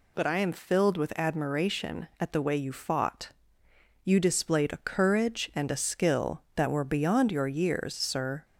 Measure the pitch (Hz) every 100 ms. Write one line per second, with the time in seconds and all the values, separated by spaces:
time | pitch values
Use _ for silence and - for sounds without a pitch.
0 | _ - 165 175 196 165 - 180 202 185
1 | 151 - 160 156 143 143 190 - - -
2 | 165 _ 170 156 143 147 135 131 - 156
3 | - - - _ _ _ _ _ _ _
4 | - 190 180 - - 160 147 - - -
5 | 190 208 233 226 - - 143 143 - -
6 | 175 131 - - _ - 139 147 139 147
7 | 156 233 254 143 139 139 180 147 - -
8 | - 135 131 139 _